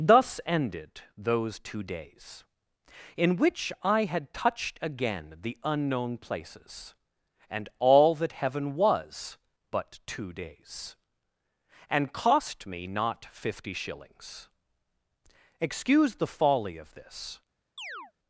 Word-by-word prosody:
Thus 240 Hz, +9 st, +8 dB
ended 125 Hz, -, -2 dB
those 115 Hz, 0 st, -1 dB
two 105 Hz, -1 st, -8 dB
days, 95 Hz, -1 st, -12 dB, 0.7 s
in 175 Hz, +1 st, +4 dB
which 325 Hz, -, +2 dB
I 215 Hz, +3 st, +4 dB
had 170 Hz, -8 st, -5 dB
touched 235 Hz, 0 st, -1 dB
again 115 Hz, -, -4 dB
the 115 Hz, +4 st, -6 dB
unknown 135 Hz, -5 st, -1 dB
places -, -, -11 dB, 0.6 s
and 105 Hz, 0 st, -6 dB
all 140 Hz, +6 st, +8 dB
that 165 Hz, +1 st, -2 dB
heaven 140 Hz, +1 st, -3 dB
was 155 Hz, -, +1 dB, 0.3 s
but -, -, -5 dB
two 90 Hz, -, -8 dB
days, 85 Hz, -4 st, -12 dB, 0.9 s
and 145 Hz, -2 st, +1 dB
cost 285 Hz, -, +2 dB
me 90 Hz, -1 st, -9 dB
not 105 Hz, +4 st, -3 dB
fifty -, -, -7 dB
shillings. -, -, -10 dB, 1.1 s
Excuse 265 Hz, -, +3 dB
the 165 Hz, -, -3 dB
folly 125 Hz, -, +2 dB
of 80 Hz, 0 st, -18 dB
this. -, -, -12 dB
140 Hz, 110 wpm, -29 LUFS, 105-165 Hz, 1.1 s, Thus